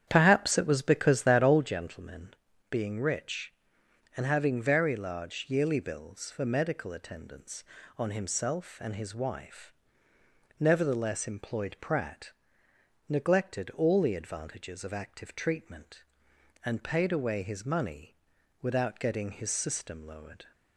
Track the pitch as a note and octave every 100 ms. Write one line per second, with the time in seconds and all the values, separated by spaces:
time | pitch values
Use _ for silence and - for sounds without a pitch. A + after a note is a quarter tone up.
0 | _ E3 E3 G3+ - - F3+ C3+ - D3+
1 | - C3 - B2 B2+ D#3 C3+ F2+ E2+ -
2 | E2+ E2+ F2 - _ _ _ A#2+ G#2 G#2
3 | D3 A#2+ - - - _ _ _ _ _
4 | _ - C3 D3 D3 B2 A#2 D3 E3 A2
5 | G2 F2 E2+ - - C3 D3+ D3 - D2+
6 | D#2+ F#2+ - - B2+ B2+ E3 - G2 E2+
7 | - E2+ D2+ C2+ - - - - - -
8 | A2+ G#2 F#2+ - A#2+ E3+ - - A2+ G2+
9 | G#2 A2 B2+ D2 C#2+ - - _ _ _
10 | _ _ _ _ _ _ D3+ E3 D#3 A#2+
11 | A2 G2+ - G2+ - A2+ G2 - - D#3
12 | D2+ - - _ _ _ _ _ _ _
13 | - D3 E3+ F#3+ F#3 - F#2 - D#3+ G3
14 | D3+ F2+ D#2+ E2 D#2 - - F2+ F#2+ G2+
15 | G2 - - - - D#3+ - D#2 - -
16 | _ _ _ _ _ _ B2 A2+ - D#3+
17 | F3+ E3+ B2 G#2+ F#2+ G2+ A2+ E3+ G#2+ D2
18 | D#2 _ _ _ _ _ B2+ B2+ A#2+ -
19 | A#2+ G#2+ G2+ G2 A2 - - - - E2
20 | D#2 D#2 D2+ D#2 - _ _